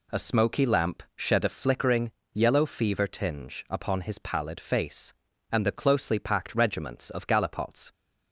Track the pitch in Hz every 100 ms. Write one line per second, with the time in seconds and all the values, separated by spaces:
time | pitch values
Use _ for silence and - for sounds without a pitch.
0 | _ 110 - 117 113 - 131 95 85 -
1 | - - - 104 98 - 131 131 127 120
2 | 117 _ _ 104 113 143 156 - 107 98
3 | 101 - 92 73 64 - - - - 95
4 | 90 101 - 82 76 85 - 120 76 -
5 | - _ _ _ _ 113 101 - 139 139
6 | - 107 - 101 - 113 117 - 71 60
7 | - 85 - 110 95 - - - - _
8 | _ _ _